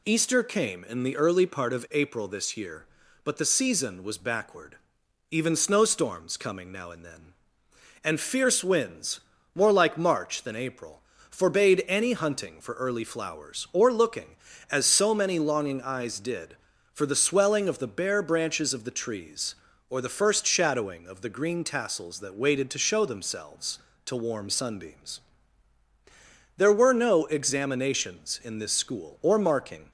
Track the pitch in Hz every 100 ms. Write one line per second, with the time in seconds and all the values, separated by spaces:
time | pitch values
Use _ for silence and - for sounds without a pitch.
0 | 208 220 - 254 240 208 120 90 - 123
1 | 127 143 160 180 180 143 120 123 117 147
2 | 143 120 98 98 - 113 95 76 - _
3 | _ _ - - 151 - 262 190 127 92
4 | 95 107 117 117 - - - - _ _
5 | _ _ _ 160 160 156 - 202 214 -
6 | 135 85 82 - 123 95 90 95 87 85
7 | 82 82 82 _ _ _ _ _ - -
8 | 156 156 - 262 262 - 180 180 101 82
9 | - - _ _ _ - 214 196 160 160
10 | 170 120 90 - 120 110 127 - 80 76
11 | _ _ - - 185 185 202 185 180 196
12 | 240 220 156 135 92 78 - 113 127 117
13 | 110 120 95 80 73 - - 180 240 220
14 | 226 - - - - - - 143 - -
15 | 208 214 190 175 151 151 147 135 127 131
16 | 120 98 104 104 80 - _ _ _ -
17 | 147 139 - 190 202 214 190 143 123 98
18 | 190 208 165 165 160 151 147 131 110 -
19 | - 104 80 76 - - _ _ _ 131
20 | 123 - 208 202 - - 160 123 98 87
21 | 85 95 110 107 160 170 160 143 110 -
22 | 87 85 98 98 139 139 131 139 - 214
23 | 190 104 - 87 76 73 - - _ _
24 | - 127 117 110 101 - 123 101 82 -
25 | - - _ _ _ _ _ _ _ _
26 | _ - - - _ - 202 208 254 240
27 | 240 175 147 151 131 139 139 127 135 127
28 | 101 90 - - 120 110 107 - - 117
29 | 78 - 160 214 185 139 - 80 76